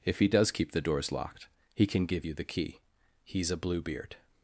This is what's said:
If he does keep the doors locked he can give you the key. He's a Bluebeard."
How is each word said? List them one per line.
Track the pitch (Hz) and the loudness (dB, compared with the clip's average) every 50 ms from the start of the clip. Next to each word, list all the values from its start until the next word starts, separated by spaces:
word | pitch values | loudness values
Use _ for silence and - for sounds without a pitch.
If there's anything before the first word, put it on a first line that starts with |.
| _ | _
If | 107 92 - | -2 2 4
he | 101 | 4
does | 101 - 104 110 - | 6 6 6 4 4
keep | - - 78 - | 2 -2 -4 -2
the | - 82 | -2 -2
doors | 73 82 76 71 71 - | 0 0 0 0 -2 -2
locked | 69 65 - - - - - - _ _ _ _ _ | -4 -4 -6 -8 -12 -16 -20 -20 _ _ _ _ _
he | - 107 | 2 2
can | - - 95 90 | 4 4 0 0
give | 82 90 85 - | 0 -2 -4 -4
you | 80 76 | -6 -6
the | - 80 | -6 -8
key. | - - - 82 - - - _ _ _ _ _ _ _ _ _ | -4 -4 -4 -4 -4 -8 -16 _ _ _ _ _ _ _ _ _
He's | - - 98 87 85 | -6 -4 -2 0 0
a | 90 | -2
Bluebeard." | 80 - 90 87 87 78 85 73 62 - - - - _ _ _ _ | -2 -2 -2 -2 -2 -2 -4 -6 -6 -8 -12 -16 -20 _ _ _ _